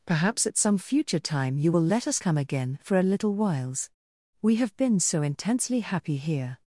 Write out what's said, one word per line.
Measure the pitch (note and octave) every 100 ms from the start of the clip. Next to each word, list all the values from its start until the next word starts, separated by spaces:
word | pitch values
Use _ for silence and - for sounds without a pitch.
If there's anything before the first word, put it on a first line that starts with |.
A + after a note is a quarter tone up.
Perhaps | - D#3+ F#3 - -
at | -
some | G#3+ G3+
future | - C#4+ - E3
time | - D3 C3 C#3
you | D#3+
will | E3+
let | E3 G#3+ D4+
us | -
come | F#3 D3+
again | C#3 C#3 B2+ C#3
for | - F#3+
a |
little | F#3 G3 G#3+
whiles. | G3+ G#3+ C#3+ B2+ C3 - _ _ _ _ _
We | G#3+ A3+
have | B3 -
been | C4 G3
so | - E3
intensely | D3 C#3+ G3 B3 - B3
happy | G#3 F3+ - C#3
here. | D3+ D3 B2 B2 _